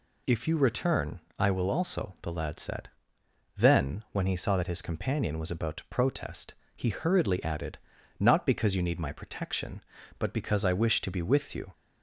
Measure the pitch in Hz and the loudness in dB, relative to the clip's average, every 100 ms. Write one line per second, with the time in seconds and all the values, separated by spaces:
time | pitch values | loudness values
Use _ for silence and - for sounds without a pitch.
0 | _ _ - 120 - 160 131 - 175 131 | _ _ 0 0 2 4 2 2 0 0
1 | 76 82 _ - 101 92 92 135 180 - | 0 -6 _ 0 0 2 0 0 0 -2
2 | - - - 85 78 - - - - _ | -4 -8 -6 -2 -2 -2 -4 -6 -10 _
3 | _ _ _ _ _ - 120 131 67 90 | _ _ _ _ _ 4 6 6 2 -4
4 | - 101 92 90 - 95 90 85 - 80 | -4 -2 0 0 0 0 0 -2 -2 -4
5 | - 147 90 80 80 82 78 - - - | -2 0 -2 -2 -4 -4 -4 -6 -6 0
6 | 135 - - - - - _ - 120 - | 0 -2 -8 -8 -8 -12 _ -4 -4 -2
7 | 165 190 117 92 82 78 76 - _ _ | 0 2 2 0 -2 -4 -6 -10 _ _
8 | _ _ 104 139 - 123 110 92 87 85 | _ _ 4 4 2 2 2 2 0 -2
9 | 73 - - - 170 - - 98 _ - | -4 -6 -10 -8 -6 -6 -6 -10 _ -20
10 | - - 107 110 - 104 98 92 113 - | -20 -6 -4 -4 0 2 2 2 2 2
11 | - 90 85 143 - - - - _ _ | -2 -2 2 0 0 -10 -10 -14 _ _